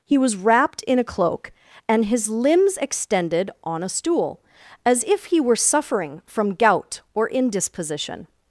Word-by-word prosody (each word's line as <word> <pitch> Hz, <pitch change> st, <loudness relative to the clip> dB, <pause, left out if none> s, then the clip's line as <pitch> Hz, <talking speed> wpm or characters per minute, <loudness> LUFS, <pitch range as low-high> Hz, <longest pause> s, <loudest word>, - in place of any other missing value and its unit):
He 285 Hz, -, +3 dB
was 260 Hz, -5 st, +2 dB
wrapped 230 Hz, +9 st, +3 dB
in 255 Hz, -1 st, +2 dB
a -, -, +2 dB
cloak, -, -, -3 dB, 0.4 s
and 225 Hz, 0 st, +3 dB
his 220 Hz, 0 st, 0 dB
limbs 320 Hz, -, +3 dB
extended 190 Hz, -, -2 dB
on 165 Hz, +1 st, -6 dB
a 185 Hz, -, -6 dB
stool, 330 Hz, -, -2 dB, 0.4 s
as 245 Hz, 0 st, +4 dB
if 410 Hz, +1 st, 0 dB
he 345 Hz, -5 st, +2 dB
were 245 Hz, -6 st, +3 dB
suffering 210 Hz, -, +1 dB
from 205 Hz, -2 st, -2 dB
gout 215 Hz, +3 st, +2 dB
or 220 Hz, +2 st, 0 dB
indisposition. 185 Hz, -, -3 dB
230 Hz, 155 wpm, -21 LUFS, 190-275 Hz, 0.4 s, as